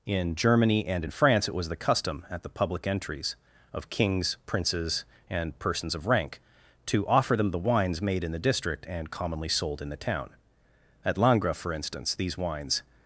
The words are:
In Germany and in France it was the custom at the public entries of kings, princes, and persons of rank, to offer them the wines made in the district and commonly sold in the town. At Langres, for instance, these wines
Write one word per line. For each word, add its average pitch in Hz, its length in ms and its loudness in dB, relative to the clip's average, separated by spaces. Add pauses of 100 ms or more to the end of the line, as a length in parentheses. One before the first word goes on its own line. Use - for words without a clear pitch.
In 90 280 0
Germany 113 540 4
and 87 180 -2
in 80 80 -6
France - 380 4
it - 60 -6
was 85 140 -4
the 82 80 -4
custom - 540 -2
at 90 140 -8
the - 60 -10
public 90 360 -2
entries 98 500 -4 (380)
of - 160 -8
kings, 95 560 0
princes, 85 580 -2 (240)
and 82 300 -4
persons 85 360 -2
of 78 120 -6
rank, 107 340 0 (460)
to 104 200 2
offer 127 280 4
them 104 160 2
the 87 80 -2
wines 92 420 2
made 92 220 0
in 82 80 -4
the 82 80 -4
district 85 480 -2
and 80 240 -6
commonly 80 380 -4
sold 73 340 -2
in 73 60 -6
the 73 80 -6
town. 78 340 -4 (760)
At 92 120 0
Langres, 101 400 4
for 85 160 -6
instance, 78 420 -6
these 92 220 -2
wines 76 460 -4 (220)